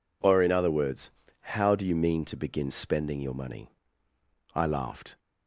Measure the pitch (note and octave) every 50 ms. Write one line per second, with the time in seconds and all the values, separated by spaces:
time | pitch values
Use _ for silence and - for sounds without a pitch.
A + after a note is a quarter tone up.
0 | _ _ _ _ - G2 F#2+ F#2+ F2+ F2+ F2+ F2+ F2+ E2+ D#2 D2+ D2 C2+ C2 -
1 | - - _ _ _ _ _ _ _ - - G#2+ G2+ G2+ G#2 G2+ G2+ F#2 E2+ E2
2 | E2 E2+ E2 D#2+ D#2 - - C2 D2 C#2+ - D#2 C#2+ C2+ - - - - E2 D2+
3 | D2+ D2 D2 C#2 C#2 C2+ C2 C2+ C2 B1 A1+ G#1+ A1 _ _ _ _ _ _ _
4 | _ _ _ _ _ _ _ _ _ _ _ D#2+ E2 D#2 D2+ C#2 C2 A1+ - -
5 | - - - _ _ _ _ _ _